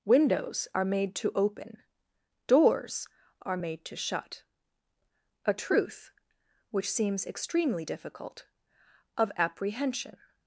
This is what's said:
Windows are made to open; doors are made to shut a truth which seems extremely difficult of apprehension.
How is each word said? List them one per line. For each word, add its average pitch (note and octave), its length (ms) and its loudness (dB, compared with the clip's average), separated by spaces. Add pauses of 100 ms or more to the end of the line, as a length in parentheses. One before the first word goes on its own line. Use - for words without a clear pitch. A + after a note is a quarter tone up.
Windows A#3 680 4
are F#3+ 120 0
made G3 300 -2
to - 200 -2
open; - 480 -2 (640)
doors C4 600 4 (360)
are F#3 140 -2
made E3 280 -6
to - 120 -12
shut - 480 -6 (1000)
a G3+ 100 2
truth - 560 -2 (600)
which G3 200 -4
seems G3+ 360 -2
extremely A3 580 -2
difficult - 640 -10 (680)
of G#3+ 200 2
apprehension. G#3 840 -4 (280)